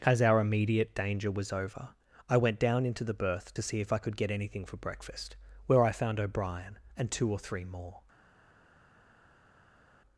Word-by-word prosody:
As 125 -1 +6
our 110 -2 +7
immediate 110 +1 +2
danger 100 +1 -1
was 100 0 -4
over, 95 0 -6 0.4
I - - +3
went 120 -3 +4
down 125 +1 +3
into 120 -1 -3
the 115 -1 -3
berth 95 -1 -3
to 115 - -4
see 110 +1 -2
if 105 +1 -5
I 110 - +4
could 110 -1 -6
get 105 -1 -1
anything 100 -1 -4
for - - -12
breakfast, - - -9 0.3
where 125 -2 +8
I 115 - +4
found 110 -2 -2
O'Brien 100 -1 -4 0.2
and 125 -5 -2
two 120 +1 +1
or 100 - -2
three 95 -2 -7
more. 90 -1 -13
105 Hz, 175 wpm, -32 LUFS, 100-115 Hz, 0.4 s, where